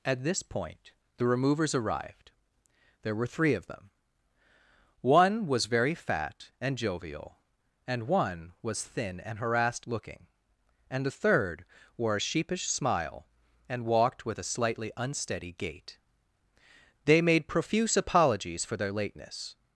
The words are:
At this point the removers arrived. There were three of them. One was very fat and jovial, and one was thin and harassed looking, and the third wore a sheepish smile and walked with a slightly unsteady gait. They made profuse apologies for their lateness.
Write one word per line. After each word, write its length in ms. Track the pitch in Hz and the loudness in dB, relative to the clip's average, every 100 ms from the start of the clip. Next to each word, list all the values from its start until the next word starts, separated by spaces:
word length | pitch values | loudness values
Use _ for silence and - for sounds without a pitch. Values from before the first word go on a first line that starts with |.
At 200 | - 131 | -2 -2
this 200 | 135 190 | -2 -4
point 500 | - - 82 92 - _ _ _ | -4 -6 -6 -12 -20 _ _ _
the 80 | |
removers 500 | 120 123 135 147 156 | 2 4 4 2 2
arrived. 560 | 135 107 76 - - - _ _ _ _ _ _ _ | 0 -2 -4 -6 -16 -20 _ _ _ _ _ _ _
There 120 | 110 | -4
were 120 | 107 123 | -2 -4
three 260 | - 160 | 0 2
of 140 | 107 - | 2 -4
them. 240 | - 101 _ _ _ _ _ _ _ _ _ _ _ | -16 -18 _ _ _ _ _ _ _ _ _ _ _
One 460 | 123 151 185 220 180 | 6 6 6 2 0
was 180 | 123 | 0
very 300 | 107 117 127 | 2 2 2
fat 540 | 165 - 87 73 - - _ | -2 -4 -4 -4 -10 -20 _
and 180 | 127 127 | -4 -2
jovial, 600 | 113 87 82 73 - _ _ _ _ _ - | -2 -4 -8 -10 -12 _ _ _ _ _ -6
and 200 | 123 113 | -6 0
one 460 | 190 123 85 82 _ | 0 0 -4 -12 _
was 220 | 113 104 | -6 -6
thin 360 | - - 104 90 | -6 -6 -6 -8
and 200 | - 104 | -10 -6
harassed 480 | 117 117 120 - - | 0 2 2 -2 -6
looking, 400 | 117 - - - _ _ _ _ _ _ | -8 -8 -18 -20 _ _ _ _ _ _
and 160 | 135 | -4
the 60 | 135 | -4
third 540 | - 214 170 95 80 - - - - | 0 4 4 2 -6 -16 -20 -20 -4
wore 180 | 113 | 0
a 40 | 104 | 0
sheepish 480 | - 156 170 180 - | 0 -2 -2 -4 -4
smile 580 | - 135 95 78 53 - _ _ _ - | -2 0 0 -2 -8 -18 _ _ _ -8
and 180 | 123 | -6
walked 400 | 113 113 117 - | 2 4 4 2
with 120 | 117 104 | -6 -6
a 60 | |
slightly 480 | - - 117 117 110 - | -6 0 0 -2 -6 -6
unsteady 560 | 127 143 - 92 87 | -6 -4 -4 -6 -6
gait. 440 | 85 92 73 - - _ _ _ _ _ _ _ - _ _ | -6 -8 -8 -18 -20 _ _ _ _ _ _ _ -20 _ _
They 160 | 143 160 | 6 6
made 260 | 170 165 - | 8 4 2
profuse 500 | 170 - 214 226 202 | -2 2 0 2 0
apologies 680 | - 180 151 101 90 85 | 4 4 6 2 -4 -8
for 120 | - 104 | -6 -4
their 140 | 101 | -2
lateness. 640 | 101 101 - - - - - _ | -2 -4 -6 -14 -12 -12 -14 _